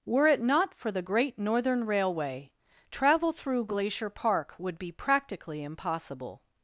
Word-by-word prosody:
Were 275 +6 +4
it 295 -5 +5
not 310 +10 +3
for 225 -10 -5
the 190 -2 -2
Great 225 +9 0
Northern 240 +3 +1
Railway, 160 -10 -1 0.4
travel 320 +4 +4
through 260 -6 -2
Glacier 205 +1 -2
Park 205 -7 -1
would 180 -1 -6
be 180 -2 -8
practically 200 - -1
impossible. 155 -4 -7
210 Hz, 145 wpm, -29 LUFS, 170-260 Hz, 0.4 s, it